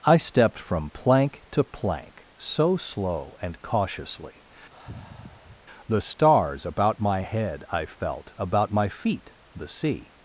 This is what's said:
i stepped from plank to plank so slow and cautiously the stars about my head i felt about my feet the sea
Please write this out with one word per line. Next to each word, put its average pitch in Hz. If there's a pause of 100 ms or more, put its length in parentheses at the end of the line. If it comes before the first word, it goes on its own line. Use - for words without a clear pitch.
i 160
stepped 120
from 78
plank 135
to 147
plank -
so 170
slow 87
and 87
cautiously - (1400)
the 107
stars 98
about 104
my 101
head 90
i 82
felt 73
about 101
my 104
feet - (240)
the -
sea - (120)